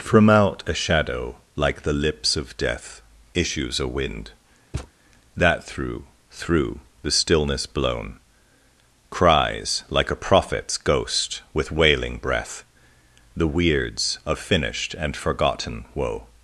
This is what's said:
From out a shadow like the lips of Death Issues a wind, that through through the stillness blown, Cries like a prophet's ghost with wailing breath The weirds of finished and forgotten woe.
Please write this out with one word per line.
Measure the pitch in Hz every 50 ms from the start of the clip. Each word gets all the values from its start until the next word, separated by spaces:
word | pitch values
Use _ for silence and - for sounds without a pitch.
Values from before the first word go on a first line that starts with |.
From | - - - 110 107 107
out | 107 107 104 92 - - -
a | - 80
shadow | - - - 87 78 73 - 64 62 62 60 60 - _ _ _
like | 71 73 71 67 - -
the | 82 73
lips | 71 73 78 - - - - -
of | 80 67 62 -
Death | - 71 62 58 - - - - - - _ - - _ _ _
Issues | 87 82 - - 78 67 60 - -
a | 69
wind, | 64 62 67 65 58 55 55 52 - - _ _ _ _ _ _ _ - - - - _ _ _ _ _ _ _ _ _
that | 90 90 85 76 - -
through | - - - 67 62 60 - - - _ _ _ _
through | - - - - 85 80 65 57 - - - - _ _
the | - 73
stillness | - - - - 87 78 73 71 69 65 -
blown, | - - 73 67 64 60 58 52 50 52 - _ _ _ _ _ _ _ _ _ _ _ _ _ _ _ _ _ _
Cries | - - 90 87 78 71 64 55 53 55 50 - - - - -
like | - 69 69 -
a | - -
prophet's | - - 98 92 - - - 53 - - -
ghost | - - - 76 64 - - - - - - - - - _ _
with | 78 69 -
wailing | 76 78 82 78 71 64 62 60 62
breath | - - - 64 57 - - - - - _ _ _ _ _ _ _ _ _ _ - _ _ _
The | 80 82
weirds | 80 71 87 87 82 76 69 62 57 53 - - - - - _
of | - 76
finished | - - - 104 82 67 55 - - - - - 80
and | 76 73 71
forgotten | - - 80 76 - 76 69 - - - - 57 57 58 - -
woe. | 69 65 58 50 55 - - _ _